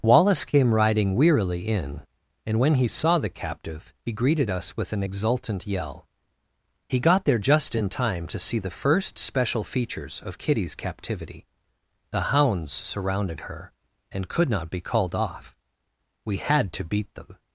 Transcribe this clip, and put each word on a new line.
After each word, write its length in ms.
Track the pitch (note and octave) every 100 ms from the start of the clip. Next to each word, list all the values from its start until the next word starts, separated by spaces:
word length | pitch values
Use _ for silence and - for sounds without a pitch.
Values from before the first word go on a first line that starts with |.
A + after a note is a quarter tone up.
Wallace 420 | A2 C3 F#3+ F3
came 280 | - C#3+ B2
riding 400 | A2 A2 G#2+ G2
wearily 540 | F#2+ D#3+ C#3+ F#2 F2 G2+
in, 340 | G#2+ C#2+ C#2+ - _ _ _
and 140 | - A2
when 180 | C#3
he 120 | C#3 A#2+
saw 320 | - D#3+ E3+
the 100 | A2
captive, 640 | - E2 D#2+ - D#2 - _
he 100 | -
greeted 380 | A2 B2+ D#3 G#2
us 260 | F#2 -
with 180 | - F#2+
an 100 | G2+
exultant 680 | G2 G2 A2 B2+ - G2 G2+
yell. 400 | F#2+ D#2 - _ _ _ _ _ _ _ _ _
He 140 | B2+
got 240 | C#3+ F#3+
there 140 | - A#2
just 380 | G2+ D3+ -
in 140 | A#2 G2+
time 380 | - B2 F2 E2+
to 100 | F#2
see 220 | - A#2
the 180 | F#2+ -
first 400 | C#3 F3+ - -
special 460 | - C3 B2 A#2
features 580 | G#2 B2+ A#2+ - C#2+ -
of 160 | G#2 -
Kitty's 380 | - B2+ F2
captivity. 680 | - F#2+ - - G2+ D#2 D#2+ _ _ _ _ _ _ _
The 240 | G2+ F2+
hounds 380 | C#3 C#3 F#2 D2+
surrounded 680 | - - G#2 F#2+ G2 G2 E2
her, 300 | - D#2+ F#2 _ _ _ _
and 160 | G2+ -
could 220 | - D#3+
not 200 | G2+ E2+
be 120 | F2+
called 340 | - A#2 F#2
off. 400 | F#2 G#2 - - _ _ _ _ _ _ _
We 120 | - G2
had 360 | - D3 G2
to 100 | -
beat 300 | F2 G#2 G#2
them. 220 | - - - _